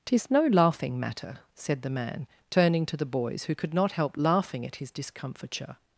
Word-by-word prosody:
"'Tis 245 0 +1
no 290 +3 +6
laughing 165 - +4
matter," 125 - -7 0.2
said 145 -4 -3
the 135 - -5
man, 130 +2 -5 0.2
turning 170 -3 +5
to 160 - -4
the 155 - -2
boys, 125 -3 -3
who 155 - -2
could 165 +1 -6
not 195 +2 +3
help 150 -5 -2
laughing 160 -4 +1
at - - -9
his 135 -3 -10
discomfiture. 140 -2 -9
155 Hz, 190 wpm, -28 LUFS, 135-180 Hz, 0.2 s, no